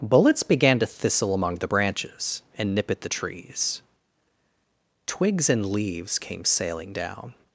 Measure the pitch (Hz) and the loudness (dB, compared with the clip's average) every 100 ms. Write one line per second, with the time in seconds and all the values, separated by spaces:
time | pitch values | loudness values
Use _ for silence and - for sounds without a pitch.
0 | 107 127 247 302 - 143 135 123 110 - | 6 6 6 2 2 4 6 4 0 -2
1 | 113 - 104 98 90 87 92 101 101 95 | -2 0 0 0 0 -2 0 2 2 -2
2 | - - - - _ - 107 101 - 107 | -10 -10 -8 -8 _ -6 -2 -2 -2 -6
3 | 104 - 87 87 127 - - - _ _ | -4 -6 -6 -10 -14 -6 -6 -6 _ _
4 | _ _ _ _ _ _ _ _ _ _ | _ _ _ _ _ _ _ _ _ _
5 | - - 190 190 147 120 98 104 104 85 | -12 0 0 2 2 0 0 -2 -2 -6
6 | 87 - - 90 87 - 90 82 92 95 | -6 -8 -6 -6 -2 -2 -2 -6 -8 -8
7 | 90 95 123 - _ | -8 -8 -16 -18 _